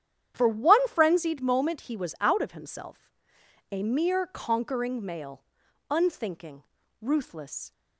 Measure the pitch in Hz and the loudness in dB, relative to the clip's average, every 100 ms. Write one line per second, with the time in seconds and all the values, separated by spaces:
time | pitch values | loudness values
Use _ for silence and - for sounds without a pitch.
0 | _ _ _ - 240 214 269 453 539 - | _ _ _ 2 2 4 6 6 6 4
1 | 311 339 330 294 254 254 294 330 - 220 | 6 4 0 -2 0 0 0 -6 -8 -6
2 | 175 - 220 427 220 165 - - - - | -6 0 0 2 -2 -8 -12 -12 -14 -18
3 | _ _ _ _ _ _ _ 196 214 262 | _ _ _ _ _ _ _ -4 -2 0
4 | 339 370 370 - - 226 247 254 247 254 | 0 0 -4 -8 -2 -2 0 -4 -4 -4
5 | 196 170 139 135 _ _ _ _ _ 311 | -6 -8 -10 -12 _ _ _ _ _ 2
6 | 349 - 208 170 160 139 _ _ _ _ | 2 0 -6 -6 -12 -16 _ _ _ _
7 | 226 302 - 160 139 - - _ _ | -2 -2 -2 -12 -10 -12 -14 _ _